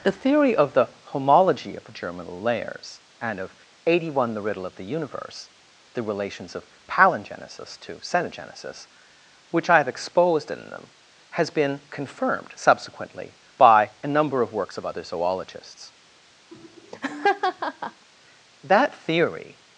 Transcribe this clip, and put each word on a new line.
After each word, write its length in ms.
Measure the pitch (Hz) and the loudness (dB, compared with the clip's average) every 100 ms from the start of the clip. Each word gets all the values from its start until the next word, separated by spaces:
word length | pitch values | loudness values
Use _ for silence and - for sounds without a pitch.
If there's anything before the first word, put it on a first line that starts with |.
The 80 | 196 | 0
theory 440 | - 262 294 285 | 0 2 4 4
of 180 | 180 139 | 4 4
the 160 | 131 117 - | 4 0 -4
homology 720 | - 143 135 151 185 127 101 | -10 -2 6 6 6 2 -4
of 80 | 90 | -12
the 80 | - | -14
germinal 500 | 110 92 90 85 90 | -10 -10 -10 -12 -6
layers 600 | 110 113 - - - - _ _ | -2 -2 -6 -12 -16 -20 _ _
and 180 | 117 95 | -8 -6
of 160 | 92 - - _ - | -10 -14 -20 _ 0
eighty 320 | 170 165 139 | 0 0 0
one 160 | 120 | 0
THE 60 | 107 | -2
RIDDLE 240 | 104 95 | -4 -6
OF 120 | 92 - | -8 -10
THE 100 | 95 | -8
UNIVERSE 640 | 156 143 - - - - _ _ _ _ | -6 -8 -10 -14 -16 -20 _ _ _ _
the 100 | - | -8
relations 540 | 107 101 101 - 92 - | -6 -4 -6 -8 -12 -12
of 120 | - - - | -14 -20 -6
palingenesis 880 | - 185 127 98 - - - - - | 4 4 4 -8 -16 -16 -16 -18 -18
to 160 | - 80 | -16 -16
cenogenesis 920 | - 175 139 - 69 - - - - _ _ _ _ _ _ | -4 -4 -4 -10 -16 -14 -16 -16 -20 _ _ _ _ _ _
which 180 | 165 165 | -2 4
I 80 | 165 | 4
have 140 | 127 | 4
exposed 600 | - - - 175 156 - | -6 -2 2 4 2 -2
in 200 | 64 52 | -12 -12
them 160 | 50 50 _ _ _ _ | -16 -16 _ _ _ _
has 180 | - 147 | -4 -2
been 320 | 160 143 143 - | 0 -2 -2 -10
confirmed 640 | - 139 - 262 113 - | -10 -10 -4 -4 -4 -8
subsequently 840 | - - 123 - - 87 - 87 _ _ - | 0 2 2 0 -14 -14 -12 -16 _ _ 6
by 340 | 123 107 104 - | 8 8 4 -4
a 60 | 143 | -2
number 320 | 147 151 131 | 0 0 0
of 100 | 107 | -2
works 260 | 107 90 - | -2 -6 -6
of 80 | |
other 200 | 90 87 | -8 -8
zoologists. 880 | 82 90 87 92 82 - - - - _ _ _ _ _ _ - - - - - 277 - 403 392 370 - - - - - _ _ _ _ _ _ | -8 -4 -2 -2 -6 -14 -20 -20 -20 _ _ _ _ _ _ -20 -20 -20 -20 -12 -10 -2 0 0 -2 -4 -10 -8 -12 -12 _ _ _ _ _ _
That 320 | 143 196 277 | 2 4 4
theory 640 | - - 160 143 82 - - _ | -2 0 2 2 0 -14 -20 _